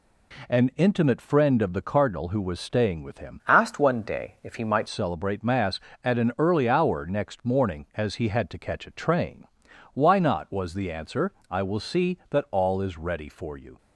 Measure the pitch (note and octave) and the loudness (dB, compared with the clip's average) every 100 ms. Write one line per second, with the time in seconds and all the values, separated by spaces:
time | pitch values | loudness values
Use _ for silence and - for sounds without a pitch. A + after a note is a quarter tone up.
0 | _ _ _ - - B2 B2+ - F#3+ - | _ _ _ -20 0 4 4 4 4 6
1 | D3 A2+ - C#3+ D3 B2 G2+ F#2 - C#3+ | 2 2 2 4 6 4 2 -2 0 2
2 | C3+ E2+ E2+ G#2+ F2+ F2 - - A2+ E2 | 2 0 -4 -2 -2 -6 -2 0 0 -2
3 | C#2+ - E2+ E2+ - D#3 A3+ - C#3+ A#2+ | -10 -14 -16 -10 4 4 4 2 2 2
4 | G2+ C#2 - _ - - A2 G#2+ A2 - | -4 -6 -6 _ -16 -8 0 0 0 -4
5 | F#2+ E2+ G2 G2+ A2+ B2+ G2 - - - | -4 -2 -4 -4 0 0 0 -4 -14 -6
6 | B2+ A#2+ A#2 - D#3+ F3 A#2 C#3 D3+ D#2 | -2 0 0 2 2 2 2 2 2 -2
7 | D#2+ G2+ G2 - A#2+ C3 A#2 D2+ - - | -4 -4 -6 -6 0 2 2 -2 -10 -6
8 | G#2+ - A#2 A#2 G2+ E2+ - E2 - - | -6 -2 -2 0 -4 -8 -8 -8 -10 -8
9 | - F3 D#2+ C#2 - _ _ - - - | -2 0 -2 -8 -20 _ _ -20 -14 2
10 | D3+ G3 D#3+ E2+ D2+ F#2+ F2+ F#2 F#2 D#2+ | 4 6 4 0 -2 -4 -4 -4 -4 -6
11 | D#2 A#2+ F#3+ _ _ F#2 F#2+ G#2 - F3 | -6 -4 -4 _ _ -4 -2 -4 -2 -2
12 | F3+ F3+ _ C#3+ - G2 F#2 F#2+ G2 D#2 | 0 -4 _ -4 -2 0 0 0 -4 -4
13 | E2 E2 D2+ - D#2+ C#2+ C#2 - _ | -6 -6 -8 -12 -12 -10 -16 -20 _